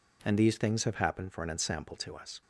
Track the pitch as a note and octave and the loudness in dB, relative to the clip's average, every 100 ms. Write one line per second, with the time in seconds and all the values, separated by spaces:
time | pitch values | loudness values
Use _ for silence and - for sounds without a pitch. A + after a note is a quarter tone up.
0 | _ _ G#2+ G#2 A2 A2 A2 A2+ A#2+ G2 | _ _ 2 6 6 4 0 2 0 0
1 | E2+ - F#2 - E2 D#2+ - D#2 D#2 - | -2 -2 -8 -6 -6 -4 -2 -4 -6 -10
2 | - D2+ - - | -10 -10 -14 -16